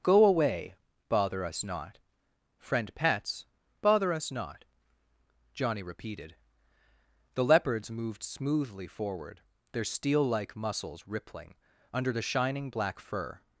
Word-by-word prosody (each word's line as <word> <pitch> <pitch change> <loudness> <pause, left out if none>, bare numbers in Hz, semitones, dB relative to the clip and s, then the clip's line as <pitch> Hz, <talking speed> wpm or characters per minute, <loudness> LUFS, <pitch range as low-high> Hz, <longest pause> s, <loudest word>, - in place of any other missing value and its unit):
"Go 200 +4 +10
away, 165 -8 +4 0.4
bother 95 -2 +2
us 85 - -2
not! - - -7 0.6
Friend - - -1
pets, 60 - +1 0.4
bother 210 -3 +6
us 160 -3 -2
not!" 125 -3 -7 0.9
Johnny 115 -6 -1
repeated. 90 -2 -10 1.0
The 125 - +2
leopards 125 -8 +5
moved 115 -1 -6
smoothly 135 -10 -2
forward, 100 -2 -7 0.3
their - - -1
steel 145 +1 +2
like 110 -6 -1
muscles 110 -1 -4
rippling - - -9 0.4
under 130 +1 +1
the 115 -2 -2
shining 135 +3 0
black 115 -2 -2
fur. - - -7
120 Hz, 120 wpm, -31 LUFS, 105-145 Hz, 1.0 s, Go